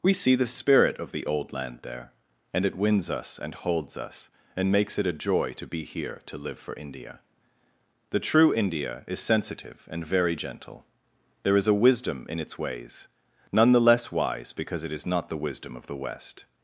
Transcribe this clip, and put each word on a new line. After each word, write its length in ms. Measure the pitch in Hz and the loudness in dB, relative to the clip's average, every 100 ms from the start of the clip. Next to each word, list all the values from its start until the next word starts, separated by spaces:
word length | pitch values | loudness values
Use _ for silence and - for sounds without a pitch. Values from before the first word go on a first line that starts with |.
We 100 | 196 | 2
see 200 | 190 - | 4 4
the 140 | 127 120 | 4 2
spirit 520 | - - 135 85 - | 0 4 6 6 0
of 120 | 82 | -8
the 140 | 78 73 | -6 -2
old 260 | 76 71 | -2 -2
land 280 | 67 65 60 | -8 -8 -10
there; 280 | 60 62 62 _ _ _ _ | -12 -12 -14 _ _ _ _
and 140 | 110 | 0
it 100 | 95 | 0
wins 320 | 90 107 104 85 | 0 2 2 0
us 320 | 69 - - | -6 -6 -10
and 140 | 78 | -10
holds 440 | 73 92 82 73 - | -6 -2 -2 -2 -10
us, 340 | 57 - - _ _ | -10 -12 -20 _ _
and 160 | - 95 | -2 2
makes 260 | 101 104 - | 2 2 0
it 80 | |
a 80 | 92 | -2
joy 400 | 78 98 92 65 | -2 0 0 0
to 140 | 64 73 | -6 -8
be 160 | 82 | -8
here 400 | 76 82 71 101 | -6 -6 -6 -8
to 140 | - 76 | -12 -8
live 180 | 71 64 | -8 -10
for 160 | - | -12
India. 460 | - 73 67 57 - _ _ _ _ _ _ _ _ _ | -10 -10 -12 -16 -18 _ _ _ _ _ _ _ _ _
The 100 | 107 | -2
true 320 | - 156 160 | 4 6 6
India 520 | 117 98 80 65 62 | 4 0 -2 -4 -6
is 140 | - 92 | -6 -4
sensitive 680 | - 110 - 82 - - - | 2 2 0 -10 -12 -16 -10
and 140 | 82 | -10
very 300 | 78 92 87 | -2 0 2
gentle. 520 | 80 73 58 - 53 _ _ _ _ _ _ | -2 -6 -10 -14 -18 _ _ _ _ _ _
There 120 | 98 | 4
is 120 | 101 107 | 4 6
a 60 | |
wisdom 520 | 104 120 120 - 69 - | 6 6 4 -2 -6 -6
in 100 | 82 | -6
its 180 | 78 - | -6 -6
ways, 520 | 76 62 60 - - _ _ _ _ | -6 -8 -10 -14 -16 _ _ _ _
none 200 | 104 120 | 4 6
the 80 | 123 | 8
less 300 | 117 120 - | 6 6 2
wise 440 | 82 67 58 60 | -2 -2 -4 -8
because 300 | - 80 85 | -8 -6 -6
it 80 | 78 | -6
is 120 | 76 | -6
not 240 | 87 90 78 | -2 -2 -2
the 80 | 80 | -4
wisdom 400 | 73 65 69 62 | -4 -6 -12 -14
of 100 | - | -10
the 100 | 71 | -8
West. 500 | 64 55 - - _ _ | -8 -8 -12 -14 _ _